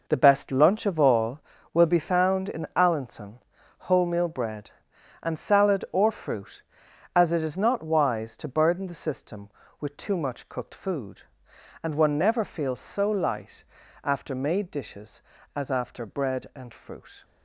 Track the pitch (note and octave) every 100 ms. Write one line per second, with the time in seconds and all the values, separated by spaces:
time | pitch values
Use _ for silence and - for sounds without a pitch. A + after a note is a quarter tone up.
0 | _ C3+ C#3+ C3+ - C3 D#3 G#3 G#3 D#3+
1 | C#3 A#2 A2+ D3 _ - _ - E3 E3+
2 | - F3+ F#3 F#3+ F#3+ D#3+ D#3+ - F3+ D#3+
3 | B2+ - G2+ A#2 _ _ _ _ - F#3
4 | F3 E3+ F3 C#3+ A2+ G#2+ - _ _ _
5 | - - - D#3+ - G3+ G#3 G3 - F#3
6 | G#3+ - - A2 G2 - _ _ - -
7 | - F3 E3+ E3+ D#3 D#3+ G#3+ B3+ D#3+ D#3
8 | C#3+ A2+ A2+ - C#3+ D#3 D#3 F3 F#3+ E3+
9 | - C3+ - G#2+ G2+ _ - _ D3 -
10 | - F#3 D3 - - - - - G3 E3
11 | G2 F#2+ - _ _ - - - D#3+ D3
12 | D3+ D3 F#3 A3+ G3+ - C#3 B2 - -
13 | G3+ G#3 D3 G#2+ G2+ - - - - -
14 | C#3+ C#3 - C3 C#3+ F#3 F#3+ D3 A2+ G2+
15 | G#2+ - _ - - D3 C#3 C3 B2 -
16 | A2 - C3+ C3 - - B2 - - D2
17 | - - _ _